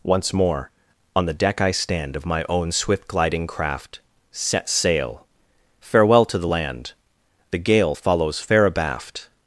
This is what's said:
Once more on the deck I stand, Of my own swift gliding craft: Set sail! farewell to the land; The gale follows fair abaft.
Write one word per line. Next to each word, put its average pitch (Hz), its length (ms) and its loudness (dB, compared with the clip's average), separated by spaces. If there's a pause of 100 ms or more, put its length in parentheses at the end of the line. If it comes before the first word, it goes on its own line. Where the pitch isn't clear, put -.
Once 92 300 0
more 85 380 0 (440)
on 87 120 2
the 82 60 -4
deck 98 280 0
I 95 80 2
stand, 78 460 -4
Of 76 100 -8
my 80 240 -2
own 85 220 -2
swift - 360 -2
gliding 82 380 0
craft: 76 560 -8 (300)
Set - 360 -4
sail! 69 600 -2 (520)
farewell 113 460 4
to 101 140 -4
the 85 80 -2
land; 71 480 -4 (560)
The 92 80 -4
gale 90 380 2
follows 82 440 0
fair 107 260 4
abaft. 80 640 -4 (180)